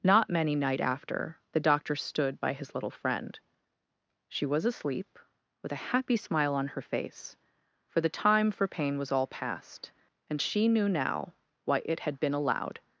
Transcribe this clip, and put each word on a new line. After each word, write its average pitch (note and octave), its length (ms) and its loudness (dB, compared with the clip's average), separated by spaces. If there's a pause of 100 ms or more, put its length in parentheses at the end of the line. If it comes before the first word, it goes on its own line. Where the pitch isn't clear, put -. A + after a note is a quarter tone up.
Not G3 260 6
many D#3+ 260 2
night C3+ 260 0
after, C#3+ 560 -4 (160)
the D#3+ 60 2
doctor D3+ 360 2
stood C#3 440 -2
by C3+ 140 -2
his C#3 220 -10
little A#2+ 140 -2
friend. - 500 -4 (880)
She - 180 -4
was D3 200 2
asleep, E3+ 520 -2 (440)
with - 100 -6
a - 220 -6
happy B3+ 240 2
smile D3 360 0
on C#3 160 0
her C#3 120 -6
face; - 560 -6 (500)
for - 140 0
the D#3+ 80 2
time G#3+ 420 4
for G3 160 -2
pain C#3+ 300 -2
was C#3 140 -2
all C3+ 160 2
past, - 640 -8 (380)
and D3+ 120 -2
she G#3 260 0
knew A3 220 4
now C#3+ 420 0 (340)
why C#3 200 2
it D#3+ 160 -2
had C#3 180 -4
been C#3+ 140 2
allowed. C#3+ 480 -2 (180)